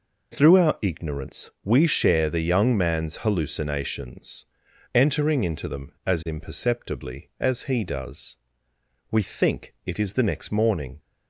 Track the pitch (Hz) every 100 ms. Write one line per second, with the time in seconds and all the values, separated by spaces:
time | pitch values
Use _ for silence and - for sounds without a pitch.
0 | _ _ _ - 151 185 170 - 98 78
1 | 80 69 67 - - _ 98 123 170 -
2 | 107 82 78 82 82 90 120 110 87 82
3 | 80 - 113 98 73 - 76 71 69 -
4 | 64 - - - - _ _ _ _ 120
5 | 143 - 147 147 90 78 85 69 69 _
6 | - 87 82 78 80 - 120 120 - 67
7 | 67 65 - _ 131 127 - 127 92 69
8 | 65 - - - _ _ _ _ _ _
9 | _ 110 98 - 175 73 - _ - 87
10 | 101 - 113 76 - 107 113 92 65 69
11 | _ _